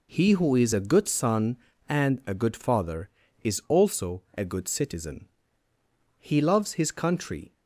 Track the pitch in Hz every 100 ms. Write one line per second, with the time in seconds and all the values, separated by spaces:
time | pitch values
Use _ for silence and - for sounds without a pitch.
0 | _ - 190 196 165 127 120 107 98 185
1 | 208 - 120 110 110 123 _ _ - 147
2 | 139 127 - 98 113 - - 117 82 80
3 | 101 _ _ _ 110 101 _ 160 202 -
4 | 90 90 _ - 95 92 92 - 143 85
5 | 80 - - _ _ _ _ _ _ _
6 | _ _ - 147 156 208 208 - 156 -
7 | 165 180 - 80 - _